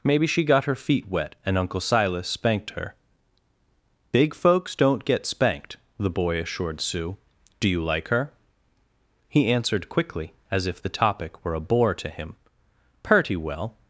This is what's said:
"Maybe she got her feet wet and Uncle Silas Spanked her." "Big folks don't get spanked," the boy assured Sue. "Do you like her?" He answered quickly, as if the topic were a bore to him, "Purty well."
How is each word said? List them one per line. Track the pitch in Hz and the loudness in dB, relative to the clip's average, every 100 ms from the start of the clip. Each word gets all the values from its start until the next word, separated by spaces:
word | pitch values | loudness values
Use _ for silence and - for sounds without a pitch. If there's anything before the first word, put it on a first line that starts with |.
"Maybe | 143 147 | 2 2
she | 156 - | 2 0
got | 151 135 | 4 2
her | 143 | 2
feet | 131 - 139 101 | -4 0 0 0
wet | 90 76 - | -4 -4 -6
and | - 95 | 0 0
Uncle | 92 95 | 0 -4
Silas | - 117 101 90 90 | 0 2 2 -2 -6
Spanked | - 117 104 - | -2 0 0 -4
her." | - 82 _ _ _ _ _ _ _ _ _ _ _ _ | -10 -10 _ _ _ _ _ _ _ _ _ _ _ _
"Big | 120 151 | 2 2
folks | - 175 180 180 | 4 4 4 0
don't | - 135 123 | 2 2 2
get | - 123 - | 0 -2 -2
spanked," | - 123 73 - - _ - | 0 0 0 -10 -20 _ -4
the | 98 | -2
boy | 90 87 85 | 0 0 0
assured | 82 - 85 78 | -4 -4 -6 -4
Sue. | - 87 82 95 _ _ _ _ | -6 -4 -6 -8 _ _ _ _
"Do | 104 | 0
you | 87 | 2
like | 80 80 - | 0 -2 0
her?" | 120 143 _ _ _ _ _ _ _ _ _ _ | -2 -2 _ _ _ _ _ _ _ _ _ _
He | 151 113 | 2 4
answered | 120 117 104 - | 2 0 -4 -2
quickly, | - 165 82 80 _ _ | -4 -2 -8 -10 _ _
as | 98 92 | -2 -2
if | - | -4
the | 92 | -8
topic | - 110 - 82 - | 0 0 0 -10 -8
were | 85 | -6
a | 80 | -6
bore | 80 120 113 | 0 2 2
to | 85 - | 0 -8
him, | 78 80 - _ _ _ _ _ _ | -10 -12 -14 _ _ _ _ _ _
"Purty | - 208 - 92 | 2 2 2 -4
well." | 78 73 113 _ | -4 -6 -8 _